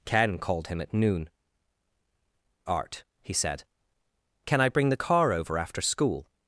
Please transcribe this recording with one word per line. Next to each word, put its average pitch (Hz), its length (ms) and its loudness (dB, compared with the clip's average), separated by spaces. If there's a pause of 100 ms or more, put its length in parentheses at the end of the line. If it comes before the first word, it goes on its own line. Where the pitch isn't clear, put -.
Ken 110 320 2
called 85 300 -4
him 85 140 -4
at - 120 -8
noon. 101 360 2 (1400)
"Art," - 360 -4 (180)
he - 120 -10
said. 73 300 -4 (800)
"Can 139 140 2
I 131 80 4
bring 139 220 2
the 131 60 2
car 170 360 2
over 82 260 -2
after 82 240 -4
school?" 98 440 -2 (220)